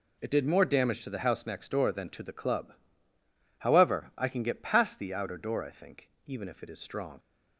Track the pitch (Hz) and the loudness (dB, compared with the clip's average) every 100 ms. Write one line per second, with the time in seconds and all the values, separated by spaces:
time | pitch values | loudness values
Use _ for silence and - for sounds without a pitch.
0 | _ _ 117 143 135 180 165 135 127 107 | _ _ 0 2 4 4 4 4 2 0
1 | - 98 123 117 - 98 - 139 123 98 | -6 -2 0 0 -2 -8 -2 0 0 0
2 | 85 - 98 - 127 113 - - _ _ | -8 -10 -12 -6 -2 -2 -4 -20 _ _
3 | _ _ _ _ _ _ 117 160 160 90 | _ _ _ _ _ _ 6 8 8 4
4 | - - 127 127 117 - - 220 220 - | -4 -4 -4 0 -2 -4 2 2 2 -4
5 | 95 95 98 90 107 113 71 - 71 - | -6 -4 -4 -6 -4 -4 -4 -12 -18 -18
6 | _ _ - 127 95 78 - 80 - 107 | _ _ -10 -8 -8 -10 -14 -12 -8 -8
7 | 87 69 _ _ _ | -8 -12 _ _ _